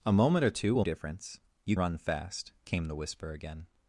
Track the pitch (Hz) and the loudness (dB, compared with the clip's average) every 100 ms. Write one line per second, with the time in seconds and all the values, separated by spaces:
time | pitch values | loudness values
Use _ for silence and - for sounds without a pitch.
0 | 113 98 127 175 127 - 104 123 92 80 | 6 6 6 6 2 2 2 2 2 -2
1 | 78 87 - - _ _ - 101 90 82 | -6 -10 -14 -18 _ _ -2 2 2 -2
2 | - 76 90 - - _ - 90 80 76 | -4 -4 -6 -12 -14 _ -6 -4 -2 -6
3 | 76 - 80 78 78 78 82 _ | -8 -8 -10 -10 -10 -12 -16 _